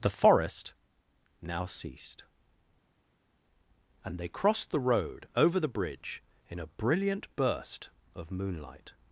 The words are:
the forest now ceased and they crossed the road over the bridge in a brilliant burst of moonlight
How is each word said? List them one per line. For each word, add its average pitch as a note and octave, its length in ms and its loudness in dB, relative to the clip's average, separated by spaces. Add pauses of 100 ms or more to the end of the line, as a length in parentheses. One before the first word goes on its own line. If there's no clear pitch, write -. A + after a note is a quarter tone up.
the G#2 80 2
forest G2+ 640 4 (680)
now F2 220 -4
ceased - 580 -10 (1800)
and F2+ 140 -6
they F2 100 -4
crossed - 420 0
the C#3+ 120 0
road F#2 520 0
over E3 280 4
the D3+ 60 0
bridge F2 540 -4 (280)
in F2 100 -6
a D#2+ 80 -6
brilliant F#3+ 720 0
burst G2+ 520 -2 (240)
of F2 180 -10
moonlight E2 600 -6 (180)